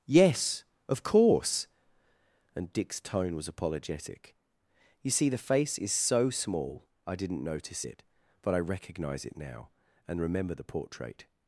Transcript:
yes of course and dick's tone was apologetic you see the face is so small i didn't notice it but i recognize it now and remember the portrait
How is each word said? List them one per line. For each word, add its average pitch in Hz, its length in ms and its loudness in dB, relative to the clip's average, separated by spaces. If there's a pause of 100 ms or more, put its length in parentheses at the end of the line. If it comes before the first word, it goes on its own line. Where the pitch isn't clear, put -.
yes 165 580 6 (240)
of - 160 -2
course - 640 4 (880)
and 87 180 -6
dick's - 260 -4
tone 92 360 -2
was 78 120 -6
apologetic - 880 -6 (680)
you 135 100 -4
see 143 180 4
the 127 80 0
face 139 400 0
is 98 140 -4
so 123 380 2
small 82 580 -4 (200)
i 92 80 -4
didn't 90 280 -4
notice 76 420 -6
it - 200 -12 (380)
but 95 140 0
i 90 40 2
recognize 85 680 -4
it - 120 -12
now 64 320 -12 (380)
and 85 120 -4
remember 87 360 0
the - 80 -12
portrait - 600 -10 (220)